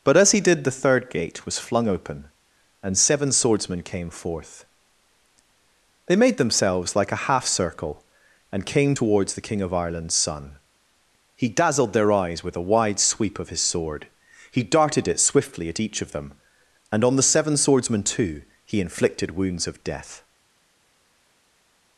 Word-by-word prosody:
But 135 -1 +5
as 200 0 +9
he 215 - +3
did 175 -5 +3
the 130 -1 -3
third 130 -2 +2
gate 85 - -7
was - - -3
flung 115 -1 -2
open 80 -6 -6 0.5
and 95 -1 -4
seven 145 +6 +4
swordsmen 100 -6 +2
came 85 -3 -10
forth. 85 -2 -11 1.4
They 180 - +3
made 250 +3 +4
themselves 90 -5 +1
like - - 0
a - - -4
half - - +1
circle 75 - -3 0.5
and 95 -2 -6
came 140 -2 +1
towards 105 -7 0
the - - -11
King 105 -4 -6
of 95 -1 -5
Ireland's 85 -1 -4
Son. 75 -3 -1 0.8
He 125 - -2
dazzled 145 -4 +1
their 105 -2 +3
eyes 90 -4 -1
with 90 - -9
a 85 +1 -7
wide 105 -2 +2
sweep - - +2
of - - -9
his - - -2
sword. 80 -4 -2 0.4
He 125 - -1
darted 155 0 +2
it - - -1
swiftly 140 -12 +2
at 85 - -8
each 110 -1 -4
of - - -9
them 70 -1 -10 0.6
and 105 +3 0
on 125 +2 +3
the 135 -1 +6
seven 155 -2 +3
swordsmen 130 -7 +2
too 90 - -2 0.2
he 105 -3 -3
inflicted 85 - -3
wounds 90 -1 -3
of - - -11
death. - - -11
105 Hz, 165 wpm, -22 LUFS, 85-135 Hz, 1.4 s, as